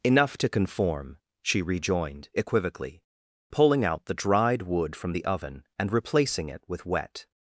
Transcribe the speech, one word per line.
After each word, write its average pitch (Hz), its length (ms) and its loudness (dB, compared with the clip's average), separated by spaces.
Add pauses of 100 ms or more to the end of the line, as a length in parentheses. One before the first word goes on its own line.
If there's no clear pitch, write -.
"Enough 135 340 4
to 135 120 2
conform," 80 680 -2 (240)
she - 200 -2
rejoined 82 720 -2
equivocally, 85 680 -2 (480)
pulling 143 340 4
out 82 200 -2
the - 80 -4
dried 107 500 2
wood 85 320 -2
from 90 180 -6
the 85 140 -4
oven 73 380 -6 (140)
and 98 140 -2
replacing 117 580 0
it 71 180 -12
with 87 180 -8
wet. - 420 -4 (200)